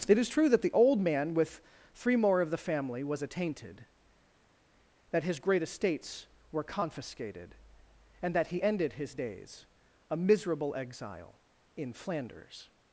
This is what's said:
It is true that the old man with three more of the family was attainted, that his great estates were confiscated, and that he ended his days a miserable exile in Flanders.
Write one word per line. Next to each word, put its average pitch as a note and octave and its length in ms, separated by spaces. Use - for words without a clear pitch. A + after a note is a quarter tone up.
It G3+ 80
is A#3 120
true D#4 220
that A#3 120
the F3+ 120
old A#3+ 280
man D#3+ 320
with D#3+ 280
three B3 240
more G3 240
of D#3+ 100
the D#3+ 60
family C3+ 460
was D3 200
attainted, C3 640
that E3 140
his E3 160
great F#3+ 220
estates - 640
were D3+ 140
confiscated, G#2+ 920
and F3 120
that E3+ 140
he F3 160
ended F#3+ 320
his C#3 220
days G2+ 520
a D3+ 60
miserable E3+ 600
exile G#2+ 640
in B2+ 180
Flanders. - 760